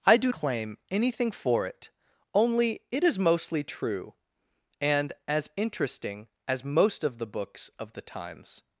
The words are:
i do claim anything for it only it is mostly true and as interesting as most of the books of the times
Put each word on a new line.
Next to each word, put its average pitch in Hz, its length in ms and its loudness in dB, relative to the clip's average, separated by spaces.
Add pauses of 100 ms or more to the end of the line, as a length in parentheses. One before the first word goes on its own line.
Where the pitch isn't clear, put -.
i 214 120 10
do 254 140 2
claim 113 460 -4 (120)
anything 233 420 0
for 113 340 0
it - 240 -12 (440)
only 233 480 2 (100)
it 285 120 0
is 302 160 2
mostly 170 440 2
true 107 500 -6 (680)
and 147 340 0 (140)
as 151 280 -2
interesting 123 720 -4 (200)
as 131 160 -2
most 156 400 2
of 127 140 -2
the 117 100 -4
books 104 500 -6
of 110 160 -10
the 107 80 -12
times - 640 -12 (160)